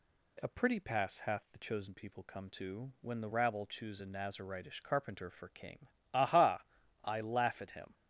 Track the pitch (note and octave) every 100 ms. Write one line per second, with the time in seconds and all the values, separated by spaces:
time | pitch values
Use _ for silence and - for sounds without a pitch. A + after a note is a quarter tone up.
0 | _ _ _ - B2 - B3 A3+ - A2
1 | F#2+ - - G#2 - - - G#2+ G2 F#2
2 | G#2 - - G2 F#2+ - F#2+ G2+ C3 -
3 | A#2 A#2+ G#2+ A2+ A#2+ G#2 G#2 - A2 G2+
4 | G2 G2 G2+ G2 F#2+ F#2+ F2+ - - C#3+
5 | - G2 F2+ - F2+ - F#2+ - C#3 _
6 | _ B2+ C3+ E3+ C3+ F#2 - _ _ _
7 | - A2 A2 A#2+ A#2+ - G2 E2+ - -